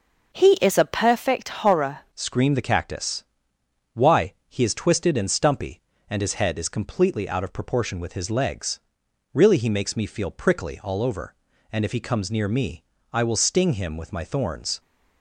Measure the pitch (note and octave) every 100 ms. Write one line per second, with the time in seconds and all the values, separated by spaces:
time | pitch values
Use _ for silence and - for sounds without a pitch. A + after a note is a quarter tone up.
0 | _ _ _ - F#4+ G4 G3 - D#3 -
1 | A3+ A#3+ - B3+ - - G#3+ E3+ C#3 C#3
2 | _ - - B2 C3+ C3+ - G2 - D2+
3 | - - _ _ _ _ _ _ _ A2
4 | C#3 D3 F2 _ _ - A#2 - - E3+
5 | F3+ C3+ G2 - D3+ C3+ C#2+ - _ _
6 | _ G#2 G2+ - G2 E2 E2 - G2 -
7 | F#3 A2 G2 F2+ F#2 - - B2+ G#2+ F#2
8 | E2+ G2+ F2+ A2+ B2 C2+ - - _ _
9 | _ _ _ B2+ G#3 D#3+ A2+ G2+ G2+ -
10 | G2+ - F2+ - - F3+ E2 C2 G2 F#2+
11 | B2 F2+ B1 _ _ _ _ A2 G#2+ A#2+
12 | - A#2 F#2+ A2 G2+ A#2+ G2+ D2+ _ _
13 | _ A#2 A#2 A2 - F#3 F#3 G2+ F2 D#2+
14 | E2 F2+ D#2+ C#3 G2+ C#2+ - - _ _
15 | _ _